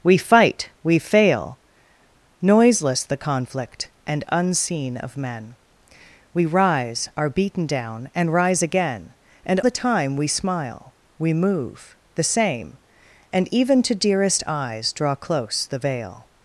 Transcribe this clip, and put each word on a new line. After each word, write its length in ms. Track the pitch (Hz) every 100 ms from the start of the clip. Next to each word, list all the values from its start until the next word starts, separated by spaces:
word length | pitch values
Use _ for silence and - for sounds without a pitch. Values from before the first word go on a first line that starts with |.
We 140 | 175 185
fight, 540 | - 233 185 - - _
we 140 | 160 170
fail! 640 | - 214 208 120 69 127 _ _ _ _ _ _ _ _
Noiseless 600 | 185 214 240 220 147 127
the 140 | - 139
conflict 760 | 151 135 123 131 120 - - _ -
and 160 | 151 -
unseen 680 | 170 180 180 - 165 131 123
of 180 | 131
men; 380 | - 131 117 110 120 _ _ _ - - _ _
We 140 | 175 165
rise, 600 | 180 190 147 120 117 -
are 140 | - 151
beaten 380 | 160 196 - 156
down, 420 | 139 113 113 131
and 180 | 175 170
rise 300 | 170 180 180
again, 500 | 165 185 165 113 85 _ _ _
And 160 | - 190
the 100 | 247
time 460 | - 247 214 139 139
we 120 | 151
smile, 680 | - 190 180 131 - - _ _ _
we 160 | 160
move, 600 | 160 190 185 113 - - _ _
the 100 | -
same, 540 | 160 226 214 120 78 127 _ _ _ _ _
And 160 | 185 185
even 300 | 233 254 262
to 120 | 240
dearest 500 | 208 208 196 196 - -
eyes 460 | 151 131 110 113
draw 200 | - 151
close 540 | 139 - 160 110 - -
the 80 | 131
veil. 520 | 139 123 101 104 - _